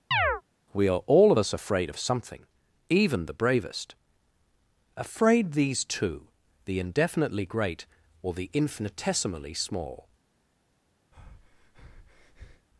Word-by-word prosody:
We 100 0 +2
are 90 -1 +1
all 210 +2 +9
of - - +5
us 100 -2 +2
afraid 90 -4 -2
of - - -10
something, 125 -3 -4 0.4
even 175 - +3
the - - -10
bravest, 120 0 -1 1.0
afraid 225 -6 +3
these 140 -4 +1
two: - - -4 0.4
the 95 -1 -3
indefinitely 135 - -1
great, 100 -4 -4 0.4
or 90 -1 -5
the 90 +1 -8
infinitesimally 105 - -3
small. - - -6
110 Hz, 100 wpm, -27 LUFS, 95-150 Hz, 1.0 s, all